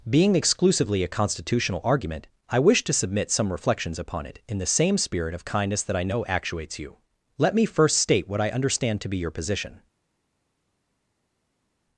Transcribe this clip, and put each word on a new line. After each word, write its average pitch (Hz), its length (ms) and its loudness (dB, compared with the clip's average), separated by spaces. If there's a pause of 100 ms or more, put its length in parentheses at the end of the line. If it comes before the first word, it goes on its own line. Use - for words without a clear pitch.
Being 180 260 6
exclusively 135 680 2
a 87 40 -2
constitutional 104 760 -2
argument, 110 420 -2 (240)
I 120 80 0
wish 175 280 4
to 160 80 -2
submit 101 360 -2
some 101 220 0
reflections 87 480 -2
upon 80 260 -8
it - 140 -16 (100)
in 107 80 -4
the 92 80 -4
same 185 320 2
spirit 85 380 -2
of 87 100 -12
kindness 101 380 -2
that 98 120 -4
I 90 60 0
know 107 240 -2
actuates 85 540 -6
you. 71 180 -14 (400)
Let 156 160 2
me 220 140 4
first - 320 4
state 107 280 2
what 101 140 -2
I 107 80 0
understand 120 520 -2
to - 80 -8
be 98 80 -2
your 85 140 -2
position. - 500 -6 (2250)